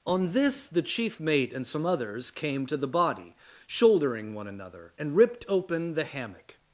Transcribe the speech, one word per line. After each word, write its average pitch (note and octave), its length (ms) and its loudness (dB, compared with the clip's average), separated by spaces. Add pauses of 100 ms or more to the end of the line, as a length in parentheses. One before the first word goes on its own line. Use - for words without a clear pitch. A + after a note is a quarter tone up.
On F3+ 260 2
this C4+ 360 2
the E3 140 0
chief - 380 -2
mate D3+ 340 0
and B2+ 140 -6
some D#3 200 -2
others B2 440 -2
came C#3 380 -4
to D3 100 -2
the C3+ 100 -2
body, B2+ 480 -2 (300)
shouldering C3 680 4
one G#2 140 -8
another, F#2 500 -14
and D3+ 180 -4
ripped A#3 320 6
open E3+ 460 -2
the D3+ 120 -2
hammock. A#2+ 540 -12 (140)